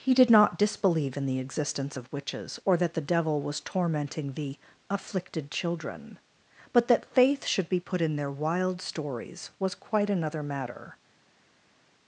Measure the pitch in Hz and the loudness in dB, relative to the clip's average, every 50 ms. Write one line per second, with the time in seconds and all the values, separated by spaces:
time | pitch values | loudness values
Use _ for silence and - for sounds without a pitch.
0 | - 262 254 262 254 - 226 214 208 - - - 202 208 - - - 190 165 160 | 2 4 6 6 8 8 8 8 8 6 4 0 0 0 0 2 2 2 4 4
1 | 143 135 127 143 139 135 131 131 127 135 - 170 147 - - 147 135 147 - 135 | 0 0 -2 -2 0 0 0 -2 -2 -4 -2 -2 -2 -2 -2 -4 -4 -4 -6 -8
2 | 120 - - 139 - - - 113 92 - - - _ 202 180 160 175 160 - 165 | -8 -6 -8 -8 -6 -6 -8 -8 -8 -8 -10 -4 _ 2 2 4 2 0 0 -4
3 | 143 - 175 170 160 160 151 147 143 147 147 - - - - 190 180 170 160 151 | -2 0 0 0 2 0 0 0 -2 -4 -6 -6 -10 -4 -2 0 0 2 0 0
4 | 147 143 - 160 139 139 131 156 147 139 135 _ _ - - _ _ _ 202 196 | -2 -2 -4 -4 -6 -4 -4 -4 -4 -6 -6 _ _ -20 -20 _ _ _ -4 -4
5 | - - - 185 - - - 165 139 143 - - - 170 175 160 165 120 90 80 | -4 -4 -6 -6 -6 -4 -6 -6 -6 -6 -8 -4 -4 -4 -4 -4 -6 -8 -8 -8
6 | 71 71 175 - _ _ _ _ _ _ _ - - - - 247 240 - 240 - | -12 -14 -16 -18 _ _ _ _ _ _ _ -20 -20 0 2 2 4 4 2 2
7 | - _ - 262 254 269 285 277 - - - - 170 - 185 180 - - 190 170 | 2 _ 4 4 4 4 4 -2 -4 -4 -2 -2 0 0 -2 -2 -2 -2 -2 0
8 | 170 156 151 147 143 139 139 139 151 156 170 180 185 185 185 175 - - - 170 | 0 0 0 -2 -2 -4 -4 -2 -2 0 0 0 0 -2 -2 -4 -10 -8 -6 -6
9 | 147 147 131 117 95 - - - - - _ _ 190 190 - _ - - - 214 | -4 -4 -4 -6 -6 -10 -12 -14 -16 -16 _ _ -4 -4 -4 _ -8 -2 0 0
10 | 208 202 202 180 160 151 - 156 147 147 143 139 131 - - - 117 170 - _ | 2 2 0 0 0 -2 -4 -4 -4 -4 -4 -4 -6 -6 -8 -12 -14 -16 -18 _
11 | _ _ _ _ _ _ _ _ _ _ _ _ _ _ _ _ _ _ _ _ | _ _ _ _ _ _ _ _ _ _ _ _ _ _ _ _ _ _ _ _
12 | _ | _